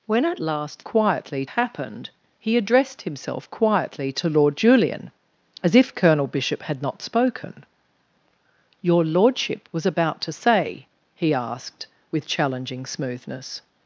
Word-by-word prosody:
When 225 Hz, +6 st, +2 dB
at 345 Hz, +1 st, -2 dB
last 150 Hz, -2 st, -5 dB
quietly 190 Hz, -11 st, 0 dB
happened, 240 Hz, -, -4 dB, 0.3 s
he 225 Hz, +2 st, +1 dB
addressed 255 Hz, +4 st, +2 dB
himself 150 Hz, -8 st, -8 dB
quietly 185 Hz, -10 st, 0 dB
to 170 Hz, +5 st, -1 dB
Lord 145 Hz, -2 st, +4 dB
Julian, 230 Hz, -, +4 dB, 0.5 s
as 175 Hz, +4 st, +2 dB
if 255 Hz, +1 st, +7 dB
Colonel 155 Hz, -6 st, +4 dB
Bishop 135 Hz, -1 st, -3 dB
had 145 Hz, -3 st, -5 dB
not 135 Hz, -, -5 dB
spoken. 240 Hz, +1 st, -2 dB, 1.2 s
"Your 175 Hz, -2 st, +4 dB
lordship 185 Hz, +11 st, +2 dB
was 165 Hz, -1 st, -5 dB
about 170 Hz, -4 st, 0 dB
to 160 Hz, -, -3 dB
say?" 185 Hz, -, +1 dB, 0.3 s
he 160 Hz, -3 st, +1 dB
asked, 120 Hz, 0 st, -6 dB, 0.2 s
with 155 Hz, -1 st, -3 dB
challenging 130 Hz, -4 st, -2 dB
smoothness. 130 Hz, -1 st, -8 dB
165 Hz, 130 wpm, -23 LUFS, 140-220 Hz, 1.2 s, if